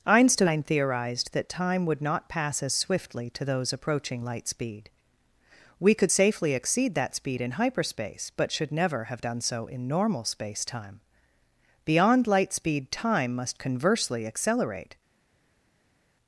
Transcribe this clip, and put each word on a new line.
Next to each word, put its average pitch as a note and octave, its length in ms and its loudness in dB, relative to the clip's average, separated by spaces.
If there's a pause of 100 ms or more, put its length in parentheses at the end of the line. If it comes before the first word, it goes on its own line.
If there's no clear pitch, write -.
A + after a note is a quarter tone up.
Einstein G3 580 6
theorized B2 680 -2
that - 160 -2
time F3+ 360 -2
would D3+ 160 0
not D3 280 -4
pass D3 340 -4
as C3+ 100 -2
swiftly B2+ 580 -2
to - 140 -6
those C3 260 0
approaching C3 540 -4
light A#2+ 240 -6
speed. G#2+ 440 -8 (920)
We G3+ 120 8
could G3 200 4
safely F#3+ 420 4
exceed E3+ 420 0
that C#3 200 -2
speed B2+ 260 -4
in B2 120 -4
hyperspace D#3+ 840 -2
but C3+ 160 0
should D3 200 -4
never D3+ 320 0
have A2+ 200 -8
done A#2+ 200 -4
so A#2 260 -4
in B2+ 200 -8
normal E3 360 0
space - 420 -6
time. G2+ 360 -10 (840)
Beyond A3 400 4
light G3 280 2
speed D3 380 -4
time D3+ 440 0
must B2 240 -6
conversely C3 680 0
accelerate! A#2 680 -2 (1300)